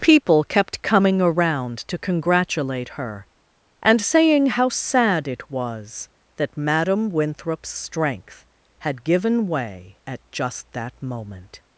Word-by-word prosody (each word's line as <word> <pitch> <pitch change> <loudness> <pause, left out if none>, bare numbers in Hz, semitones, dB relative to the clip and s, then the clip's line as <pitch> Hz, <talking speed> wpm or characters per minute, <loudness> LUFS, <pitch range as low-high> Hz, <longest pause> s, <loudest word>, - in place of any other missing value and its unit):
People 265 - +6
kept 195 +5 0
coming 195 -2 +4
around 160 -9 +1
to 180 - -5
congratulate 170 -8 -1
her, 105 -8 -10 0.6
and 220 +1 +6
saying 300 +4 +5
how 250 0 +2
sad 220 - +1
it 130 +1 -8
was 115 -5 -7 0.3
that - - -4
Madam 165 +9 0
Winthrop's 155 0 -4
strength 145 - -5 0.3
had 140 -6 -5
given 210 - +1
way 100 - -6
at 130 -2 -10
just 125 -3 -6
that 120 +2 -10
moment. 105 -7 -11
155 Hz, 120 wpm, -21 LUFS, 125-195 Hz, 0.6 s, People